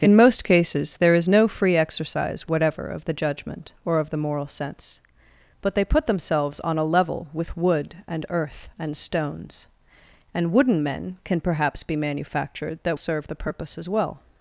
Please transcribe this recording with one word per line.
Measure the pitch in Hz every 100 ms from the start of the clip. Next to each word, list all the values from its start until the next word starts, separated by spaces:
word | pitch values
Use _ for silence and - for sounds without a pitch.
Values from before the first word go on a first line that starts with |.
In | 202
most | 208 247 -
cases | - 175 170 143 147 -
there | 170
is | 170 170
no | 208 220
free | - 190 170
exercise | 160 - 160 - - - -
whatever | 160 156 156 -
of | 165
the | -
judgment | 151 151 143 - 139 - _
or | 170 160
of | 151
the | 151
moral | 151 147 143
sense; | - 143 - - - _ _ _ _ _ _
but | 196 202
they |
put | 196 302 311
themselves | 196 - 156 147 143
on | 165 160
a | 156
level | 175 170 151 160
with | 156 170 -
wood | 175 160 143 - -
and | 160 -
earth | 175 147 - - -
and | 156 151
stones; | - 175 147 160 175 - - _ _ _ _ _ _
and | 180 170
wooden | 202 254 175
men | 143 143 180 185 -
can | 175
perhaps | 180 156 147 -
be | - 156
manufactured | 147 143 143 147 143 - 151 160
that | 170 147
serve | - 156 -
the | 156
purpose | - - 151 -
as | 165
well. | 214 156 139 _ _